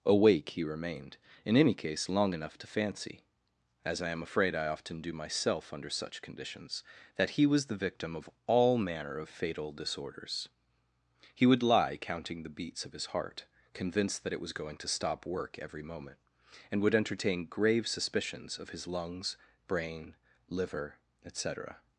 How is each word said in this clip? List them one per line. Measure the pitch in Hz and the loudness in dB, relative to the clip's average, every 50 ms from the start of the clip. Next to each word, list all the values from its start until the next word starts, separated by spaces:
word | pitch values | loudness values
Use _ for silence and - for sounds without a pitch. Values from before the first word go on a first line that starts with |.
| _ | _
Awake | - 101 101 104 110 95 76 - - | 6 6 10 10 8 8 8 2 -4
he | - 90 82 | -4 -4 -4
remained, | 78 78 78 85 87 80 67 67 71 - _ _ - - - _ | -2 -4 -4 -4 -6 -6 -8 -10 -14 -18 _ _ -20 -20 -10 _
in | - 110 | 4 6
any | 131 156 135 101 | 8 8 6 4
case, | - - 80 78 - - - | 2 -2 -4 -4 -4 -4 0
long | 90 101 104 95 90 | 2 2 2 2 2
enough | 80 78 82 - | -2 -6 -8 -10
to | _ - | _ -18
fancy | - - 110 107 104 95 - - - - - _ _ _ _ _ _ _ _ _ _ _ _ _ | -4 -2 0 0 0 -4 -8 -12 -12 -12 -16 _ _ _ _ _ _ _ _ _ _ _ _ _
(as | 82 85 80 | -4 -4 -2
I | 87 85 | -2 -4
am | 85 82 80 | -4 -4 -6
afraid | - - 107 98 90 80 | 0 2 4 4 4 2
I | 80 80 | 0 -2
often | 76 76 - _ - 87 82 | -2 -2 -4 _ -10 -10 -8
do | 78 85 78 | -6 -6 -6
myself | 80 78 80 - - - 117 98 - - - | -6 -8 -6 -6 0 0 0 0 0 -4 -8
under | 78 73 - 73 | -10 -10 -8 -8
such | - - - - - - - | -8 -8 -8 -10 -12 -14 -14
conditions) | - - - - - - - - - - - _ - - - - - _ | -14 -12 -10 -10 -10 -12 -12 -12 -12 -12 -12 _ -14 -20 -20 -20 -10 _
that | - 95 - | 0 0 0
he | - - 147 | 4 4 6
was | 143 147 147 139 | 6 6 4 2
the | - 110 | 0 -4
victim | 95 98 90 - _ - 82 85 | -2 -2 -4 -4 _ -8 -6 -6
of | 90 - - _ _ _ | -8 -10 -12 _ _ _
all | - 113 123 123 123 123 120 | 4 6 6 8 6 6 4
manner | 101 90 82 78 73 71 69 76 | 2 0 -2 -4 -6 -6 -6 -6
of | 78 - | -8 -8
fatal | - - 92 82 80 78 76 76 | -6 -4 -4 -4 -2 -4 -6 -8
disorders: | 73 76 78 - - 73 71 69 - - - - - - - - _ _ _ _ _ _ _ _ _ _ _ _ _ _ - - _ | -8 -8 -6 -6 -6 -6 -8 -10 -10 -12 -12 -10 -10 -10 -10 -12 _ _ _ _ _ _ _ _ _ _ _ _ _ _ -20 -20 _
he | - 127 | 6 8
would | 123 131 123 | 8 8 6
lie | 120 117 117 101 80 67 73 | 6 6 6 6 6 4 -2
counting | 76 - - 87 82 80 - 87 85 | -8 -6 -6 -6 -6 -4 -8 -8 -8
the | 80 80 73 | -8 -10 -8
beats | - 87 82 - - - | -8 -10 -8 -8 -10 -12
of | - - | -10 -10
his | 78 - - - | -10 -10 -4 -2
heart, | 90 - - - - - _ _ _ _ _ _ | -4 -4 -4 -10 -14 -18 _ _ _ _ _ _
convinced | - 98 90 85 101 101 95 - - _ | -4 -4 0 2 2 0 0 -2 -4 _
that | 92 | -6
it | 87 78 | -4 -4
was | - 82 - | -6 -8 -6
going | - 78 76 76 | -6 -6 -8 -8
to | - - | -8 -6
stop | - - - - 82 76 - - | -4 -4 -2 0 -2 -2 -2 -4
work | 82 87 90 - - - | -4 -4 -4 -4 -6 -10
every | - - 78 80 76 | -12 -12 -10 -10 -10
moment, | 76 80 82 78 71 67 - _ _ _ _ _ _ _ - - - - | -10 -10 -10 -10 -12 -14 -16 _ _ _ _ _ _ _ -20 -20 -10 -4
and | 107 101 | 0 2
would | 101 101 113 | 4 6 4
entertain | 110 104 - 104 98 - 107 92 87 85 | 4 2 2 -4 -2 0 0 0 0 -4
grave | 78 - 101 104 110 113 117 107 | -6 -2 2 4 4 4 4 0
suspicions | - - - - - - 107 - - - - - - - | -2 -4 -4 -6 -2 -2 -2 -2 -2 -8 -10 -10 -12 -10
of | - 82 - | -10 -10 -10
his | - - - | -10 -10 -8
lungs, | 87 87 90 85 85 87 92 95 - - _ - _ _ _ _ | -6 -4 -4 -4 -6 -8 -6 -8 -8 -10 _ -18 _ _ _ _
brain, | - 98 85 82 82 80 80 80 - - _ _ _ _ _ _ | -2 -2 -2 0 -4 -6 -10 -12 -14 -18 _ _ _ _ _ _
liver, | _ 87 92 90 - - 76 73 73 - _ _ _ _ _ - | _ -4 -4 -2 -2 -4 -6 -6 -8 -10 _ _ _ _ _ -20
et | 90 - | -14 -10
cetera. | - - 82 - - - - - - _ _ _ | -6 -6 -6 -6 -6 -10 -12 -14 -18 _ _ _